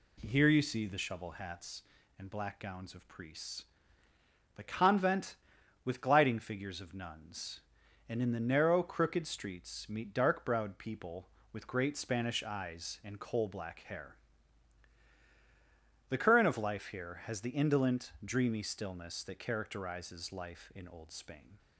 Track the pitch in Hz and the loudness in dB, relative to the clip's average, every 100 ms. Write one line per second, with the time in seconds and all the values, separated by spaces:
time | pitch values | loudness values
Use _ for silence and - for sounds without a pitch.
0 | _ - 110 135 151 151 143 113 107 95 | _ -12 2 6 8 8 6 -2 -2 -4
1 | - 90 87 80 92 87 - - _ - | -6 -6 -8 -8 -8 -8 -12 -14 _ -20
2 | _ - 95 104 101 - 101 92 95 90 | _ -16 -10 -6 -6 -6 -10 -8 -10 -14
3 | - - 82 82 - - - _ _ _ | -16 -16 -14 -12 -12 -12 -14 _ _ _
4 | _ _ _ _ _ - - - 185 208 | _ _ _ _ _ -16 -10 4 6 6
5 | 185 190 - - _ _ _ _ 127 123 | 4 2 -4 -14 _ _ _ _ -6 -4
6 | 127 147 139 113 - 104 98 87 90 95 | 6 8 8 2 -4 -6 -6 -8 -10 -10
7 | 87 78 80 - - - _ _ _ _ | -10 -12 -14 -12 -12 -14 _ _ _ _
8 | - 113 123 117 117 135 160 180 175 - | -6 0 2 2 4 6 6 4 2 0
9 | 160 180 156 - 104 90 - - - 107 | 2 2 -4 -8 -8 -8 -12 -14 -8 -6
10 | 107 113 135 131 - 117 107 92 113 110 | -4 2 2 2 0 0 -2 -8 -10 -8
11 | 87 90 - _ _ 110 - 127 139 147 | -8 -10 -12 _ _ -12 -2 0 0 -2
12 | - 120 117 - - 104 90 85 - - | -2 0 0 -2 -4 -6 -6 -8 -10 -10
13 | 101 101 - 120 107 95 82 - - 90 | -12 -12 -2 0 0 -4 -8 -10 -12 -10
14 | 69 - _ _ _ _ _ _ _ _ | -10 -18 _ _ _ _ _ _ _ _
15 | _ _ _ _ _ _ _ _ _ _ | _ _ _ _ _ _ _ _ _ _
16 | _ 131 - 233 196 120 104 101 - 98 | _ 2 6 8 8 4 0 -2 -6 -8
17 | 87 87 - 110 117 131 151 143 131 123 | -8 -8 -6 -4 -2 2 4 6 4 2
18 | - - 101 127 123 110 101 - 98 90 | -2 -14 -2 2 2 0 -4 -6 -6 -6
19 | 85 - - 95 - 110 104 104 90 90 | -8 -10 -10 -8 -2 -2 -2 -6 -6 -6
20 | 87 87 85 95 87 87 - 98 90 85 | -10 -12 -10 -8 -10 -12 -16 -14 -14 -14
21 | 80 - - 76 - 101 _ | -14 -14 -14 -16 -18 -20 _